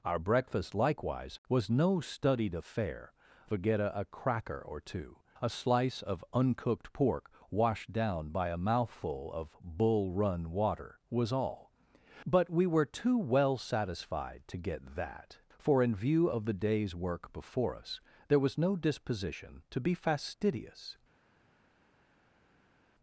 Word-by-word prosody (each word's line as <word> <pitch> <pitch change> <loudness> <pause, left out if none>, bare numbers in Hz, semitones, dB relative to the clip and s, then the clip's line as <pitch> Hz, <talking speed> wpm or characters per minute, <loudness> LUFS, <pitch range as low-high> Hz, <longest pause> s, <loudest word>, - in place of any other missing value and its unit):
Our 85 - 0
breakfast 115 +10 +1
likewise - - 0
was 125 -5 +2
no 170 +10 +5
studied 125 - +1
affair; 80 - -5 0.3
forget 110 +1 +1
a 100 0 -1
a 100 - -3
cracker - - -3
or - - -10
two, - - -10 0.2
a - - +1
slice 125 0 +2
of 95 -5 -5
uncooked 125 -1 +1
pork - - +1 0.2
washed 110 +1 +1
down 100 -9 -1
by 90 +2 -1
a 85 - -3
mouthful 110 - -1
of 80 -1 -8
"Bull 100 +2 +2
Run" 90 -4 0
water, 105 +4 -1
was 120 +1 +1
all; 130 -1 -2 0.6
but 180 -1 +5
we 175 +2 +4
were 160 -3 +5
too 245 - +1
well 135 - +4
satisfied 85 - -4
to - - -9
get 65 -6 -7
that, - - -8 0.2
for 135 -4 +5
in 120 -2 +3
view 155 - +4
of 115 -3 -2
the 115 - 0
day's 105 -1 0
work 85 -1 -5
before - - -2
us - - -8 0.3
there 145 0 +8
was 140 +1 +1
no 180 +6 +3
disposition 125 - -3
to 135 - -2
be 175 +6 +2
fastidious. 165 +5 -2
115 Hz, 140 wpm, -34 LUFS, 95-135 Hz, 0.6 s, there